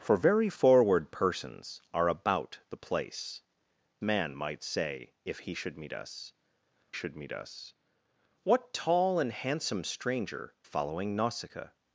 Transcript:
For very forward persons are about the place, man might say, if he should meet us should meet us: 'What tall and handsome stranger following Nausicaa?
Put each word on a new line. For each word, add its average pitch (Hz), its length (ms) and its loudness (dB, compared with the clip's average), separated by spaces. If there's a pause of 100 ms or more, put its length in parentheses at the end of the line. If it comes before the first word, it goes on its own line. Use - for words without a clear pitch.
For 107 160 4
very 208 320 4
forward 110 640 6
persons 76 680 -4 (140)
are 85 160 4
about 85 480 0 (140)
the 90 120 -14
place, - 580 -4 (600)
man 92 340 0
might 73 260 -6
say, 71 520 -6 (100)
if 87 160 -8
he 90 140 -10
should 80 240 -8
meet 76 160 -12
us - 400 -14 (580)
should 73 240 -10
meet 71 160 -10
us: - 420 -14 (680)
'What 240 320 0
tall 180 460 2
and 127 120 0
handsome 131 520 -4
stranger - 760 -6
following 82 540 -4
Nausicaa? - 540 -4 (260)